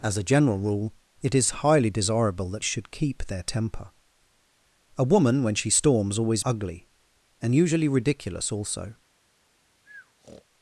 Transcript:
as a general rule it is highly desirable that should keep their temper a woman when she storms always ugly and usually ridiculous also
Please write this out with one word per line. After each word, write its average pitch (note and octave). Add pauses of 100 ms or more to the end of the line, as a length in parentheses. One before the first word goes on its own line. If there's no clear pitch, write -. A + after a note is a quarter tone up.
as G#2
a G#2
general C3
rule G#2 (280)
it C3
is -
highly D3
desirable G2+
that G#2+
should -
keep -
their F#2+
temper A2 (1040)
a C3+
woman C#3
when A2
she G#2+
storms G#2+
always A2+
ugly G#2 (500)
and A#2
usually D#3+
ridiculous A#2+
also G#2 (1700)